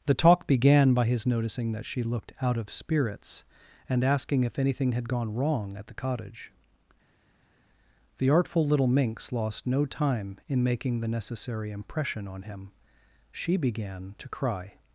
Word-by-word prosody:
"The 140 - +6
talk 170 +5 +6
began 140 0 +6
by 125 -1 +3
his 120 0 0
noticing 115 -1 0
that 110 0 -7
she 125 - -4
looked 115 -1 -5
out 125 -2 +1
of 110 -3 -5
spirits, 140 -10 -1 0.4
and 125 -1 +1
asking 135 0 +2
if 120 - -4
anything 135 -2 +1
had 120 0 -3
gone 120 -4 -2
wrong 120 -6 -2
at 105 +1 -12
the - - -15
cottage. 115 -5 -7 1.7
The 130 - +2
artful 165 +1 +3
little 145 -3 +3
minx 125 -2 +1
lost 110 0 -3
no 135 +3 +2
time 120 -9 -2
in 130 -3 0
making 120 -1 -1
the 115 - -3
necessary 110 -1 0
impression 105 +1 -5
on 95 0 -10
him; 100 -2 -12 0.6
she 175 +3 -1
began 105 - -4
to 135 - -12
cry. 100 -9 -4
125 Hz, 160 wpm, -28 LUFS, 110-135 Hz, 1.7 s, The